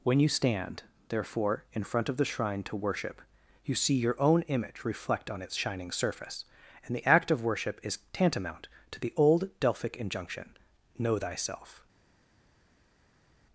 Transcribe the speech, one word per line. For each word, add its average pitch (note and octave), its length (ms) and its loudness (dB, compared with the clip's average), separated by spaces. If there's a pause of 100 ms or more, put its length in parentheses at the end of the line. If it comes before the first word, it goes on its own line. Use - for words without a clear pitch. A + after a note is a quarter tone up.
When B2+ 160 4
you D3+ 100 6
stand, G2+ 540 0 (260)
therefore, G#2+ 640 -2
in G#2+ 100 -4
front A#2 260 0
of B2+ 80 -2
the C#3 80 4
shrine G2+ 380 -2
to - 120 -6
worship, G2 460 -4 (420)
you C3+ 120 -2
see - 180 2
your B2 260 2
own D#3+ 240 6
image A#2+ 400 -4
reflect - 460 -2
on G2 120 -6
its F2+ 140 -10
shining F#2 380 -4
surface, - 540 -4 (420)
and B2 80 -4
the B2 100 -6
act D#3+ 280 4
of B2 100 0
worship A2 400 -2
is G#2 160 -6 (140)
tantamount G#2 560 0 (240)
to - 80 -14
the - 160 -4
old E3 420 6
Delphic - 380 0
injunction, F#2+ 600 -8 (400)
"Know A2+ 220 2
Thyself." - 640 -8 (1700)